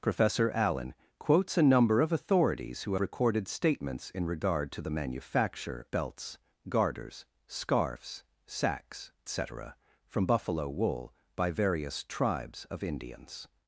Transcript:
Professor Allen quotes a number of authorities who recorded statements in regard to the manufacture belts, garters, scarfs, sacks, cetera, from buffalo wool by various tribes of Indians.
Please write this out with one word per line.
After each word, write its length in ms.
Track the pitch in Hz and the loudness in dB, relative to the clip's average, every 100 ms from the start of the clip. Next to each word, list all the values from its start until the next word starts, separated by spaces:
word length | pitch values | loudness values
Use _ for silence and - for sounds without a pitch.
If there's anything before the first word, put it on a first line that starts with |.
Professor 480 | - - 110 - 113 | 0 4 2 4 0
Allen 460 | - 104 69 62 - _ _ | 2 0 0 -4 -10 _ _
quotes 400 | - 160 190 - | 4 4 4 4
a 40 | |
number 380 | 147 131 117 110 | 6 8 6 4
of 100 | 156 | 2
authorities 720 | 165 - 190 131 65 58 62 | 0 2 4 4 0 -6 -6
who 120 | - 95 | -2 0
recorded 480 | 98 - 120 107 95 | 0 2 2 2 -2
statements 640 | - 165 147 69 64 - | 0 0 2 -2 -4 -6
in 160 | 95 | -2
regard 460 | 85 85 98 80 71 | -2 0 0 0 -2
to 100 | - | -4
the 80 | 78 | -4
manufacture 960 | 78 69 64 - 135 107 - - 62 - | -2 -2 -6 -2 0 0 -4 -8 -8 -4
belts, 460 | 90 67 - - - _ _ - | -4 -4 -8 -14 -14 _ _ -2
garters, 560 | 120 92 62 57 - - _ _ | 0 0 -2 -10 -14 -20 _ _
scarfs, 760 | - - 123 73 60 - - _ _ - | -10 0 0 0 -4 -14 -16 _ _ -14
sacks, 680 | - 123 71 _ - - _ - | -2 -2 -2 _ -16 -16 _ -8
cetera, 460 | - 69 57 55 - _ _ _ | -6 -6 -8 -12 -14 _ _ _
from 180 | 117 | -2
buffalo 440 | 92 117 - 80 73 | 2 2 2 -2 -2
wool 440 | 73 104 64 60 _ _ | 0 -2 -2 -8 _ _
by 160 | - 90 | -4 -2
various 540 | 80 101 85 71 - | 2 2 2 -2 -8
tribes 600 | - - 123 80 58 - - | -10 -2 0 0 -6 -14 -10
of 180 | - | -6
Indians. 640 | 92 71 62 57 65 - - _ | -4 -4 -8 -14 -16 -16 -16 _